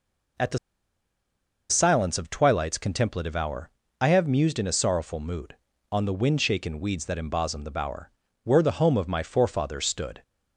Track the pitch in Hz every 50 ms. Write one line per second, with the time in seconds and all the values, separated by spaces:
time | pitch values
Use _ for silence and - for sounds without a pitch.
0 | _ _ _ _ _ _ _ - 127 - - 131 _ _ _ _ _ _ _ _
1 | _ _ _ _ _ _ _ _ _ _ _ _ _ - - - 175 175 170 127
2 | 98 87 - - 85 - - - 147 143 113 85 80 82 - - - 104 90 -
3 | 120 104 - 90 78 85 80 82 78 78 65 62 - - _ _ _ _ _ _
4 | 127 143 175 190 175 147 127 135 151 160 135 120 101 92 85 - - 104 90 85
5 | 78 - - 78 76 82 87 82 - - - _ _ _ _ _ _ _ 104 104
6 | 104 98 95 92 117 143 156 143 - - 107 90 - 87 78 78 87 104 98 82
7 | - - 90 82 80 78 78 82 82 80 78 76 73 76 73 78 71 71 - -
8 | - _ _ _ _ _ _ _ _ 110 131 165 165 143 - - 156 170 139 104
9 | 85 80 90 82 82 - - 135 123 110 - 98 76 71 76 69 - - - -
10 | 80 60 - - _ _ _ _ _ _ _